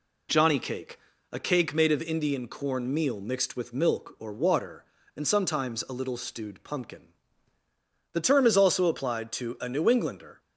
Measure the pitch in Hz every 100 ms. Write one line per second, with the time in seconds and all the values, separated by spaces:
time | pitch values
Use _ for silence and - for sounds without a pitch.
0 | _ _ - 156 160 143 - 101 - -
1 | _ _ _ 117 - 180 165 151 160 147
2 | 160 160 147 135 120 - 139 131 123 147
3 | 151 104 101 127 - 123 117 123 165 120
4 | - - 110 107 170 151 92 80 _ _
5 | _ - 147 208 190 151 127 117 - 127
6 | 127 120 - - 107 98 - 143 117 82
7 | 85 _ _ _ _ _ _ _ _ _
8 | _ 170 160 285 247 196 190 185 175 -
9 | 131 113 113 - 117 - 123 131 180 247
10 | 156 92 78 - _